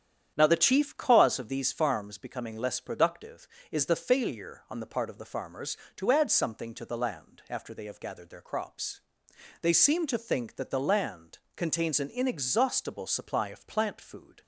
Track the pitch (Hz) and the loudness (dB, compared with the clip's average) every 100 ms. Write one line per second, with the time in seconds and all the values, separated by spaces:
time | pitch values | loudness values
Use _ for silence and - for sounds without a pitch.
0 | _ _ _ - 151 165 - 262 285 - | _ _ _ 4 6 6 4 2 2 -4
1 | - 233 135 - 110 135 123 - 151 113 | 6 8 8 4 -4 -4 -4 0 0 0
2 | 104 101 127 131 117 110 123 - - 113 | -4 -12 -8 -8 -6 -2 -2 -2 -8 2
3 | 170 - 73 80 - - - 160 139 165 | 2 2 -16 -16 -20 -20 -4 -2 0 0
4 | - 269 220 113 90 71 _ 120 110 127 | 2 2 2 -4 -10 -14 _ -8 -4 -4
5 | 110 104 107 117 87 90 143 - - - | -4 -8 -8 -8 -8 -10 -10 -10 -14 -4
6 | 202 285 285 - 131 107 117 110 117 117 | 2 2 2 2 0 -4 -10 -8 -8 -2
7 | 120 82 - - - 120 - 113 104 101 | -2 -4 -16 -20 -8 -8 -8 -10 -10 -8
8 | 107 92 87 87 - 135 - - - - | -10 -10 -14 -16 -6 -6 -6 -8 -10 -10
9 | _ _ _ - - - 170 170 - 330 | _ _ _ -20 -20 -2 2 4 4 2
10 | 339 - - 139 117 - 131 135 143 208 | 0 -2 0 -2 -2 -8 -4 -2 2 2
11 | 139 87 82 - _ - 170 160 165 143 | 0 -6 -18 -20 _ -4 -2 0 0 0
12 | 139 240 262 170 131 214 262 - - 104 | -2 -2 -2 -2 0 2 2 0 -4 -8
13 | 92 - - 127 104 104 - - 214 - | -6 -6 -2 -2 -2 -8 -4 -2 -2 -4
14 | - 98 85 - | -16 -16 -16 -20